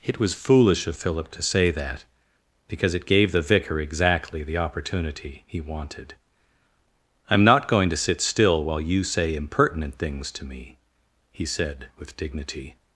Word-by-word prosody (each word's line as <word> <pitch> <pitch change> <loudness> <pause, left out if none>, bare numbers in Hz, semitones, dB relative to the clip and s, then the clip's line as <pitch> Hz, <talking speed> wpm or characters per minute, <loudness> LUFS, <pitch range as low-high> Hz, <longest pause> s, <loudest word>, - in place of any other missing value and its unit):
It - - -4
was - - +1
foolish 125 -9 +4
of 80 - -5
Philip 80 -2 -5
to 85 - -12
say 90 +1 +3
that, 70 -5 -7 0.6
because 95 -3 -2
it 90 0 -5
gave 100 0 +4
the 90 - +2
Vicar 80 +1 +1
exactly 80 +1 0
the 80 +3 -6
opportunity 80 -3 -6
he 85 - -9
wanted. 75 -1 -12 1.1
"I'm 105 -1 +5
not 120 +6 +7
going 95 -6 +3
to 80 - -3
sit - - 0
still 80 -2 +3
while 80 -1 -3
you 90 +5 -1
say 85 -4 -1
impertinent 75 0 -1
things 70 -3 -6
to - - -11
me," 65 -2 -16 0.5
he - - -8
said 70 -2 -5
with - - -16
dignity. 75 -3 -10
80 Hz, 160 wpm, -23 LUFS, 75-90 Hz, 1.1 s, not